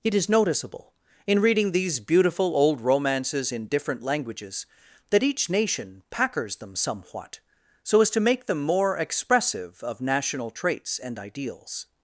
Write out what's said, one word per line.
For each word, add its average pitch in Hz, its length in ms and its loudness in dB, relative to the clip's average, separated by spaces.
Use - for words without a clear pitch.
It 214 120 0
is 190 140 2
noticeable, 202 640 0
in 202 140 4
reading 208 320 4
these 180 260 -2
beautiful 175 560 2
old 143 260 4
romances 135 720 0
in 110 140 -6
different 139 360 -2
languages, 117 640 -6
that 208 140 6
each 277 260 -2
nation 120 600 -2
packers 151 460 -2
them 98 180 -14
somewhat, 95 680 -8
so 214 160 6
as 214 120 6
to 220 100 2
make 254 240 2
them 156 160 -2
more 185 340 0
expressive 156 880 -2
of 117 160 -6
national 131 520 -2
traits - 480 -4
and 120 200 -10
ideals. 104 680 -10